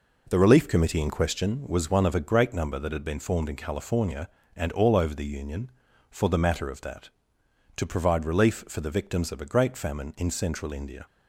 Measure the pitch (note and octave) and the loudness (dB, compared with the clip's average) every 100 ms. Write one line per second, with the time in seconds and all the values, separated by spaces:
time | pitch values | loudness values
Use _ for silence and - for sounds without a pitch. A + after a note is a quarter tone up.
0 | _ _ - F#2 G2 D3 - F2+ E2 E2 | _ _ -2 4 8 8 6 2 2 2
1 | D2+ - E2 - F#2+ B2+ C3+ F2 D#2 G2 | -2 0 -2 0 -2 -4 -2 -2 2 2
2 | F#2 F#2 C#2+ A2+ A#2+ F2 D#2 C2+ D2+ D2+ | 2 0 2 2 2 0 -4 -4 -6 -6
3 | D2+ D2 - F2 D2+ C#2+ - C#2+ - A#2 | -6 -8 -2 -2 -2 -6 -8 -8 -4 -2
4 | G2+ C#2 E2 _ _ - E2+ - A2+ G#2 | -2 -4 -10 _ _ -6 -6 2 4 4
5 | D#2+ D2 D2 C#2+ C#2+ E2+ B2+ _ _ _ | 2 -2 -6 -6 -6 -8 -10 _ _ _
6 | _ - G2 E2+ E2+ D#2+ C2+ C2 C#2 - | _ -4 0 2 2 0 -6 -8 -12 -14
7 | - _ _ _ _ _ _ - - F#2+ | -18 _ _ _ _ _ _ -8 -4 0
8 | F2 E2+ D#2 F2 A2+ - - - D2+ F2 | 2 2 2 4 4 2 -10 -8 -2 -4
9 | - F2 E2+ C2+ D2 A#2+ B2+ C3 D#2+ C#2+ | -2 -2 -2 -6 -2 0 0 -2 -6 -6
10 | C#2 - F2 - F#2 D#2+ D#2 C#2+ C#2 C2+ | -8 -4 -4 -2 -4 -4 -8 -8 -10 -14
11 | - _ | -18 _